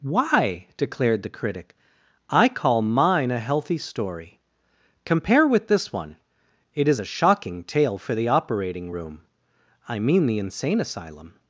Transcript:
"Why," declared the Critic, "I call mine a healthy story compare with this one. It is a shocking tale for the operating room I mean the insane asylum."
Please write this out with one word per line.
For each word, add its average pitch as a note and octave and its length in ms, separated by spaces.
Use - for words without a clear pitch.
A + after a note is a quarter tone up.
"Why," C#3+ 640
declared A#2 440
the G2 80
Critic, F#2+ 460
"I F#3 200
call A#2+ 320
mine C3 480
a B2 100
healthy D3 380
story F2 600
compare G#3+ 400
with B3+ 220
this - 260
one. D#2 220
It D3 140
is C3+ 140
a G2 60
shocking G2 580
tale B2+ 360
for - 160
the A2+ 140
operating F#2 640
room D#2+ 320
I A#2 100
mean D3 280
the A2 120
insane D#3 420
asylum." D#2+ 560